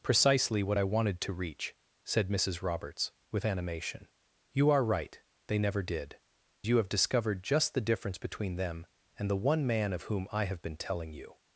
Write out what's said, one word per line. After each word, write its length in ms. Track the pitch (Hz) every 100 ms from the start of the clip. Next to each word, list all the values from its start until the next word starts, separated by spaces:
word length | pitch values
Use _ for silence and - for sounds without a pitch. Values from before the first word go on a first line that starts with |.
"Precisely 600 | - 117 139 135 - 107
what 160 | 98 101
I 60 |
wanted 360 | 98 107 110 90
to 140 | -
reach," 420 | 90 87 76 - _ _ _ -
said 240 | - 95
Missus 320 | 98 - 87
Roberts, 500 | 92 85 73 - - _ _
with 120 | 104
animation. 640 | 110 92 87 82 - - - _ _ _ _
"You 160 | 135 143
are 140 | 143
right, 360 | 117 92 76 - _ _ -
they 100 | 104
never 240 | 104 101
did; 340 | 90 82 73 - _ _ _ _
you 120 | 107 120
have 120 | 98
discovered 540 | 101 - 123 110 98
just 320 | - 151 -
the 60 | -
difference 360 | 110 113 101 -
between 380 | - - 101
them 320 | 90 90 82 82 _ _ -
and 100 | 104
the 80 | 98
one 300 | 113 156 131
man 260 | 113 101
of 100 | 90
whom 240 | - 101 92
I 140 | 107
have 180 | 98 90
been 140 | 82 78
telling 360 | - 87 80
you. 240 | 76 - - _